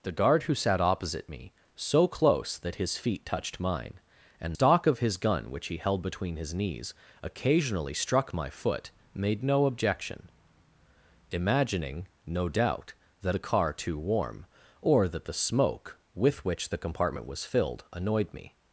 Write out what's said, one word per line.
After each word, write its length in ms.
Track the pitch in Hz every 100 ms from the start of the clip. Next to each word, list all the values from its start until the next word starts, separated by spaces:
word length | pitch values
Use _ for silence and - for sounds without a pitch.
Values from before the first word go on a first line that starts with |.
The 80 | 95
guard 320 | 82 107 160
who 120 | -
sat 260 | 143 113 92
opposite 480 | 90 95 85 80 -
me 240 | 67 62 _ _
so 320 | - - 156 175
close 500 | - 151 78 - -
that 240 | 87 -
his 160 | 92 -
feet 300 | 123 98 -
touched 340 | 82 - -
mine 400 | 92 80 50 - _ _ - _
and 160 | 85
stock 340 | 80 135 170 160
of 140 | 127
his 180 | 117 95
gun 320 | 110 85 55
which 180 | 67 -
he 100 | 85
held 260 | 98 98
between 320 | 90 - 92 78
his 180 | 78
knees 400 | 87 101 60 - - - -
occasionally 720 | - - 127 160 135 95 71 78
struck 360 | - 131 -
my 160 | 90 69
foot 440 | - - 67 - _ _
made 300 | 95 101 107
no 240 | 131 139 139
objection, 640 | 120 107 95 - - - _ _ _ _ _ _ _ _ _ _
imagining, 760 | 87 92 131 127 92 71 73 95 _ -
no 200 | 87 90
doubt, 460 | 90 117 62 - - _ _
that 120 | 92
the 60 | 92
car 340 | - 107 82
too 240 | - - 76
warm 480 | 80 110 64 52 - _ - _
or 260 | - 135 92
that 180 | 80
the 80 | -
smoke, 680 | - - 120 107 - - - _
with 300 | 90 117 -
which 240 | 95 85 -
the 80 | 98
compartment 500 | 85 82 90 69 60
was 180 | 67
filled, 400 | - 127 78 62 -
annoyed 400 | - 95 110 104
me. 240 | - 50 _ _